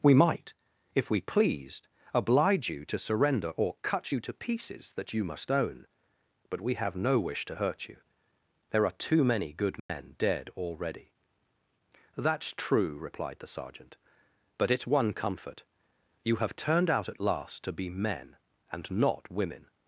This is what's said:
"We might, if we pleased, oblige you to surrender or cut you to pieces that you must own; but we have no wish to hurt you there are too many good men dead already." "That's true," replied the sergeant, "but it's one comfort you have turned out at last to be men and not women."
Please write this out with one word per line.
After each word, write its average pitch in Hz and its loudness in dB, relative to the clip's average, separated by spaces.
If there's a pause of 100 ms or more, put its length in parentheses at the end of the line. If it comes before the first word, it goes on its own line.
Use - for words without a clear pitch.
"We 143 10
might, - 4 (420)
if - 0
we 104 2
pleased, 76 0 (260)
oblige 135 4
you 73 -6
to - -4
surrender 110 0
or 98 0
cut - -2
you 127 0
to - -8
pieces - -8
that - -8
you 107 0
must 80 -6
own; 98 0 (640)
but 87 -4
we 117 0
have 98 -4
no 120 2
wish 80 -4
to 82 -8
hurt 98 -4
you - -18 (720)
there 107 4
are 90 0
too 160 2
many 104 2
good 95 0
men 71 -10
dead 90 0
already." 85 -6 (1040)
"That's 151 -2
true," 92 2
replied 73 -8
the - -10
sergeant, 65 -12 (600)
"but 101 0
it's 123 0
one 123 2
comfort 92 -6 (580)
you 113 2
have 107 0
turned 175 2
out 117 0
at - -12
last 90 -2
to 90 -4
be 90 -6
men 87 -4 (340)
and 85 -8
not 98 0
women." 87 -4 (220)